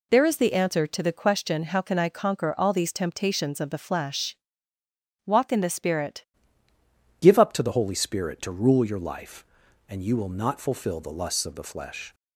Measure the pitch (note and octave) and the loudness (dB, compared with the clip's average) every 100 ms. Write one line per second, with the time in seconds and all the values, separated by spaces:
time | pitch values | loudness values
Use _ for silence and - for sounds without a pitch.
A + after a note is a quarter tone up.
0 | _ A#3+ D#4 D#4 A#3+ F#3 F#3 E3+ D#3 - | _ 4 4 2 2 2 0 0 -2 -2
1 | E3+ - G#3 G3+ - D#3 D#3 F#3+ - F3+ | -2 0 0 0 -2 -4 -2 -4 0 -2
2 | E3+ - G3 G3 D#3+ - G3 F#3+ E3+ - | -2 -2 -4 -2 -4 0 0 2 -2 -2
3 | F3 - G3 G3 C#3+ C#3+ D3 D#3+ - F3 | -4 -2 -2 -2 -4 -4 -6 -8 -4 -4
4 | C#3 C#3 - - _ _ _ _ _ _ | -4 -6 -6 -10 _ _ _ _ _ _
5 | _ _ - G#3+ C4 A3+ F3 - F3 D#3+ | _ _ 0 0 2 0 0 -2 -2 -2
6 | D3 - _ _ _ _ _ _ _ _ | -4 -10 _ _ _ _ _ _ _ _
7 | _ _ F3 G3 - - A#2 B2 G2 F#2 | _ _ 8 8 4 2 0 0 -2 -2
8 | - G2+ E2+ C2+ - F2+ A#2+ C3 A2 G2+ | -2 -2 -4 -6 -10 2 4 4 2 -2
9 | E2 C#2+ - - _ _ _ _ _ G2 | -6 -8 -14 -20 _ _ _ _ _ -8
10 | F#2+ A#2+ G2 F#2 A#2 - - B2 G#2+ E2 | -2 -2 -2 -2 -4 -2 -6 -4 -4 -6
11 | D2 D#2+ E2+ - - D#2 D2+ E2 C2+ - | -8 -8 -4 -4 -6 -10 -12 -12 -12 -12
12 | - _ _ | -16 _ _